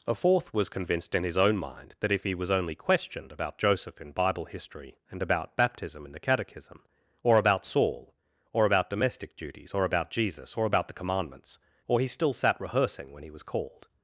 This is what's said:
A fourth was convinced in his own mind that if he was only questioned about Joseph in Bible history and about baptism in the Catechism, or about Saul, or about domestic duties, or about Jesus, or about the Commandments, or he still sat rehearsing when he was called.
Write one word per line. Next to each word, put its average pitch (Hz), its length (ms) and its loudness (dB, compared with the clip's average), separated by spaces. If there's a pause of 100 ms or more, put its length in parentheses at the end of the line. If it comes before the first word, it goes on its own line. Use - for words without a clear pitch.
A 117 80 0
fourth 180 360 2
was 104 160 0
convinced 87 460 -2
in 90 100 2
his 87 140 0
own 101 200 4
mind 71 420 -8
that 101 120 0
if 98 120 0
he 95 100 -2
was 90 160 -4
only 92 240 0
questioned - 580 -2
about 78 280 -6
Joseph 98 420 0
in 73 120 -14
Bible 92 320 0
history - 520 -14 (140)
and 92 100 -8
about 82 340 -2
baptism 78 520 -2
in 71 40 -14
the 76 80 -14
Catechism, - 600 -4 (400)
or 117 160 6
about 101 300 4
Saul, 71 480 0 (400)
or 110 100 4
about 98 240 4
domestic - 480 -4
duties, 71 380 -12
or 98 100 2
about 87 260 0
Jesus, 90 460 -4
or 113 80 0
about 101 240 0
the - 60 -16
Commandments, 90 640 -6 (280)
or 120 140 2
he 131 80 0
still 147 240 -2
sat 117 280 0
rehearsing 95 520 -2
when 73 120 -14
he 80 60 -14
was 76 120 -16
called. - 480 -6 (140)